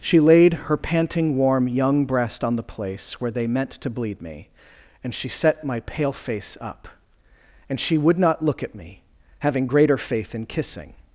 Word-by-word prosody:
She 170 - +5
laid 165 +3 +8
her 150 0 +1
panting 165 -2 0
warm 130 -1 +3
young 135 +3 +1
breast 125 -3 -2
on 115 0 0
the 115 - -4
place 95 0 -9
where 120 - -2
they 115 0 -3
meant 130 +3 -2
to 135 - -8
bleed 110 -7 -7
me, 80 -3 -14 0.6
and 125 -2 -6
she - - -4
set 155 +2 +1
my 120 -4 -4
pale 140 +4 -3
face 115 -6 -7
up; - - -12 0.8
and 135 - -4
she 160 -2 +2
would 170 +4 +3
not 160 -3 +2
look 150 -3 -1
at - - -8
me, 95 0 -17 0.4
having 135 -3 0
greater 145 +2 +5
faith 115 -3 -5
in 115 -1 -6
kissing. - - -7
135 Hz, 190 wpm, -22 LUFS, 115-155 Hz, 0.8 s, laid